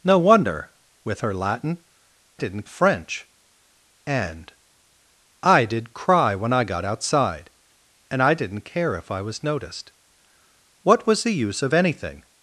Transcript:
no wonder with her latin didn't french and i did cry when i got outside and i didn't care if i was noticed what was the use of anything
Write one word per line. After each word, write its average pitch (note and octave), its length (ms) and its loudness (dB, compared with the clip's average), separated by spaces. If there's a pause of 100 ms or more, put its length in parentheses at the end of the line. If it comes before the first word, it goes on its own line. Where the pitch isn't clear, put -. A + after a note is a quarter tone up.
no F#3+ 140 6
wonder E3+ 540 4 (320)
with G#2+ 180 -4
her G#2+ 120 -4
latin A#2+ 500 -4 (520)
didn't G2+ 300 -8
french - 640 -2 (760)
and E2+ 460 -6 (920)
i D#3+ 240 4
did A2+ 280 -6
cry D3+ 400 2
when G#2+ 180 -4
i B2+ 120 2
got F#2 200 -6
outside G2 680 -2 (600)
and C3 120 0
i C#3 120 4
didn't G#2 280 -6
care E3 340 -4
if E2+ 160 -10
i F#2+ 100 -4
was G#2+ 220 -10
noticed C#3+ 480 -8 (920)
what - 240 4
was A3 180 0
the A#3 100 0
use A2 280 -2
of C3+ 120 -2
anything C3+ 500 -2 (200)